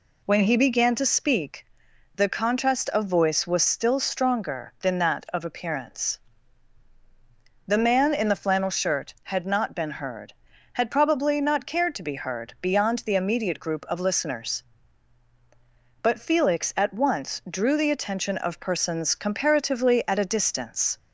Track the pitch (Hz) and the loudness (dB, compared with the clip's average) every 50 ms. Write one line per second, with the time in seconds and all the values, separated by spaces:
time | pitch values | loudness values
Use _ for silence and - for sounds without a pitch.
0 | _ _ _ _ _ - 202 208 202 202 240 226 269 277 233 247 240 247 240 - | _ _ _ _ _ 2 4 4 6 4 4 4 4 4 4 4 4 4 2 2
1 | 277 - - - _ 302 269 185 151 139 - - _ _ - _ _ _ - - | 0 0 0 0 _ 0 0 0 0 -6 -10 -18 _ _ -20 _ _ _ -20 -20
2 | _ _ _ - 202 196 - - 220 233 247 247 - 269 262 254 - - - 214 | _ _ _ 0 0 0 0 -2 0 0 0 2 2 0 0 0 -2 0 0 0
3 | 214 190 180 170 165 156 156 - - 170 175 170 - - - - - 233 262 277 | 0 2 4 4 4 4 2 0 -2 0 0 0 0 0 -2 0 0 2 2 2
4 | - - - - 262 254 254 233 180 156 135 127 117 113 _ _ - 185 185 180 | 0 -4 -2 0 0 0 0 0 -2 -6 -6 -8 -8 -12 _ _ -2 0 0 2
5 | 175 165 147 143 - - - 170 160 165 - - - 170 156 135 120 101 - - | 2 2 0 -2 -4 -6 -6 -4 -4 -6 -10 -8 -6 -4 -4 -4 -6 -10 -10 -6
6 | - - - _ _ - _ _ _ _ _ _ _ _ _ - _ - - - | -6 -6 -6 _ _ -20 _ _ _ _ _ _ _ _ _ -20 _ -20 -20 -20
7 | - _ - _ - _ _ _ _ _ _ _ _ - 202 220 226 233 240 254 | -20 _ -20 _ -20 _ _ _ _ _ _ _ _ 0 2 2 4 4 4 4
8 | 277 302 302 196 220 208 202 - - 196 190 190 190 190 - - - 180 151 139 | 4 4 2 2 2 0 0 0 0 0 0 2 0 -2 -2 -2 0 0 0 -2
9 | 135 - - - _ - 196 190 170 190 202 208 220 - - 185 160 151 139 151 | -4 -8 -18 -20 _ -4 -4 -4 0 0 0 0 0 -2 -4 -6 -4 -4 -6 -6
10 | 147 131 120 104 104 - - _ _ _ - _ _ _ _ - 247 240 - 277 | -8 -8 -8 -10 -14 -16 -20 _ _ _ -20 _ _ _ _ -4 -4 0 2 2
11 | 302 294 311 254 285 294 294 294 285 294 302 285 - - - 339 349 349 - - | 4 4 2 2 2 0 0 2 2 0 0 0 -2 -2 -2 0 0 0 -2 -6
12 | 175 151 139 127 - 135 123 117 117 117 - - - 185 185 202 208 226 233 233 | -8 -6 -6 -6 -6 -6 -6 -6 -8 -10 -12 -6 -2 0 2 2 2 2 -2 -2
13 | - 220 196 185 185 196 226 240 220 185 156 - - 165 156 156 - - 170 175 | -2 -2 0 0 0 0 -2 0 0 -2 -4 -4 -4 -4 -4 -4 -4 -6 -4 0
14 | 180 190 180 - - 156 127 113 113 - - - _ _ _ _ _ _ _ _ | 0 0 0 0 -2 -4 -6 -6 -6 -8 -8 -8 _ _ _ _ _ _ _ _
15 | _ _ _ _ _ _ _ _ _ _ _ _ _ _ _ _ _ _ _ _ | _ _ _ _ _ _ _ _ _ _ _ _ _ _ _ _ _ _ _ _
16 | - 226 240 220 - - 330 339 311 202 170 165 - - - - 202 208 - 208 | 2 2 2 2 0 0 2 4 4 4 2 2 -2 -4 0 0 0 0 2 0
17 | 269 277 202 147 135 - - - _ 185 156 180 208 262 294 302 311 294 294 285 | 0 2 2 0 -2 -6 -8 -10 _ -10 -4 0 0 2 2 2 2 0 0 -2
18 | - - 196 190 - - 190 - - 170 165 - - - 180 - - - 165 165 | -4 -6 -4 -4 -2 -4 -4 -2 -4 -4 -6 -4 -4 -4 -2 -2 -2 -2 -2 -2
19 | 160 - - _ - 208 208 - 262 302 302 294 285 - 269 233 254 247 247 240 | -2 -2 -4 _ -2 -4 -4 0 2 2 2 2 2 0 -2 2 4 4 4 4
20 | - - 196 202 202 190 - 214 - - - - 120 - - - - - - - | 2 0 0 0 0 0 0 -2 0 -2 -2 -4 -10 -8 -6 -4 -4 -4 -4 -6
21 | _ _ | _ _